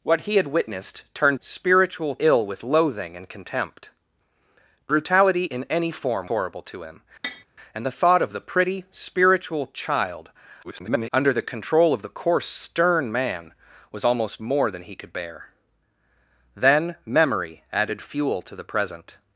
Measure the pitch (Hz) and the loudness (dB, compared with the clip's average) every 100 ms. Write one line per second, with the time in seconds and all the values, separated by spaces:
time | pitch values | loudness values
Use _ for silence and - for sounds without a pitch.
0 | 139 160 202 208 151 156 - 95 - - | 2 0 4 2 2 0 0 -6 -8 -16
1 | _ - 143 139 - - 185 185 185 - | _ 2 2 2 -6 -6 2 4 4 -2
2 | 151 127 156 127 101 98 120 156 165 104 | -6 2 4 4 2 -6 0 2 2 -2
3 | 87 87 92 101 92 131 90 - - _ | -8 -10 -14 -14 -6 -4 -4 -8 -20 _
4 | _ _ _ _ _ _ _ _ - 151 | _ _ _ _ _ _ _ _ 0 0
5 | 151 185 196 175 180 127 123 170 165 151 | 4 4 4 2 -2 -6 -2 -2 -2 -2
6 | 131 107 92 113 90 87 - 95 80 80 | -2 -2 -2 -2 -2 -8 -12 -12 -14 -16
7 | _ - - - _ - - 107 127 - | _ -12 -12 -12 _ -20 -14 -6 -6 2
8 | 175 180 127 101 - 180 180 190 185 - | 4 4 2 -4 -2 0 0 -2 -10 -16
9 | - 180 185 185 - 156 127 - - 139 | -8 2 4 4 0 -4 -4 -8 -2 0
10 | 95 85 80 _ - - - - 95 120 | 0 -4 -16 _ -20 -18 -16 -12 -2 -2
11 | 113 131 139 117 - 117 98 156 170 123 | 0 2 2 0 -4 -10 0 4 4 2
12 | 101 - 170 165 - - - - 175 170 | -4 -6 -2 0 -2 -10 -6 0 2 2
13 | 123 117 127 90 82 _ _ - _ 107 | 0 -2 -2 -4 -10 _ _ -20 _ -2
14 | 120 123 107 - 110 143 120 90 87 92 | 0 2 -2 -6 -2 0 0 -2 -14 -16
15 | 87 90 85 80 - _ _ _ _ _ | -12 -10 -10 -12 -20 _ _ _ _ _
16 | _ _ _ _ _ 101 127 147 170 170 | _ _ _ _ _ 2 4 4 2 -8
17 | - 135 156 104 82 80 _ 101 107 104 | 0 2 2 0 -4 -10 _ -2 -2 -4
18 | - 143 143 95 - 92 90 107 98 85 | -6 -4 -2 -2 -6 -14 -4 -4 -2 -6
19 | - - _ | -16 -20 _